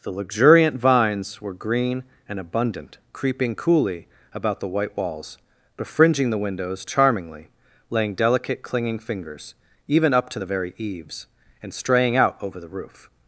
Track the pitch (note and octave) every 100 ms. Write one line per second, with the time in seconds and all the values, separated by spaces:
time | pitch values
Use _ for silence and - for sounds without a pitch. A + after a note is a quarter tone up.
0 | - F#2 G2 G2+ C3+ E3 D#3+ B2+ B2+ B2+
1 | A2 G2+ G2 - G#2 F#2 G#2+ A#2+ B2 B2+
2 | C3 _ - G2+ E2+ - A#2+ F2 C#2 -
3 | _ - C3+ B2+ B2 A2 - E3 G#2+ F2
4 | - _ _ G#2 G#2+ G2+ G2 G2 G2+ -
5 | F#2 D#2 - - _ _ _ - - -
6 | E3 C#3 B2+ G#2+ G2+ F#2 F#2 F#2+ - -
7 | C3+ G#2+ E2 D#2 D#2 _ _ _ _ A2+
8 | G#2+ G2 A2+ B2 - B2 - B2 A#2 A2+
9 | - G2+ D#2+ D2+ - - _ _ - D3+
10 | D#3 B2+ - A#2 F#2 F#2+ F2+ - G#2+ F2+
11 | D2+ - - _ _ _ G2+ - - B2+
12 | B2 B2 A2 - G2+ F2+ E2 F#2+ - -
13 | - _